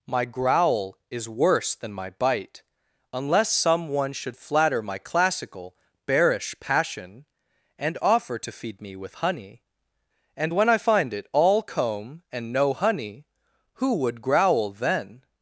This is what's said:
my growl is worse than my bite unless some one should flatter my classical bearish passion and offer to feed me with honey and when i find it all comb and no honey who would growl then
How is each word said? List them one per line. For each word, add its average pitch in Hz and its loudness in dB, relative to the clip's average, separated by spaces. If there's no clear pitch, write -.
my 123 0
growl 127 2
is 113 -8
worse 131 2
than 110 -8
my 95 -6
bite 120 -2
unless 147 2
some 165 2
one 139 0
should 131 -8
flatter 147 2
my 101 -6
classical 147 -2
bearish 139 2
passion 127 -4
and 160 -4
offer 190 2
to - -8
feed 107 -10
me 98 -12
with 95 -10
honey 123 -4
and 165 -2
when 208 2
i 220 4
find 180 2
it 101 -6
all 185 4
comb 120 -4
and 117 -6
no 135 2
honey 143 -4
who 254 0
would 120 -2
growl 135 2
then 117 -4